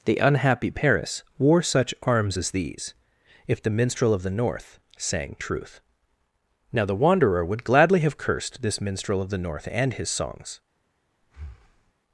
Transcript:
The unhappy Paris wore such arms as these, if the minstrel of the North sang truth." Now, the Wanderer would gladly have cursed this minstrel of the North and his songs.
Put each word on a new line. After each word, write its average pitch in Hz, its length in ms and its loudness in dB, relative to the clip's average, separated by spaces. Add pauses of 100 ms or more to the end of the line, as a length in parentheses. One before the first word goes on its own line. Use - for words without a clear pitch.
The 110 120 2
unhappy 131 540 2
Paris - 520 -2 (140)
wore 156 240 4
such - 320 0 (100)
arms 104 360 0
as 90 160 -4
these, - 420 -6 (540)
if 120 120 0
the 110 100 0
minstrel 113 440 2
of 90 80 -2
the 95 80 -4
North 98 480 -4 (180)
sang - 440 -6
truth." - 400 -8 (880)
Now, 110 140 0
the 98 100 0
Wanderer 113 520 4
would 107 180 -4
gladly 165 360 6
have 147 180 -2
cursed - 420 -4
this 107 200 -4
minstrel 98 420 -2
of 95 80 -6
the 98 80 -2
North 82 320 -6
and 127 240 0
his - 160 -6
songs. - 500 -8 (1500)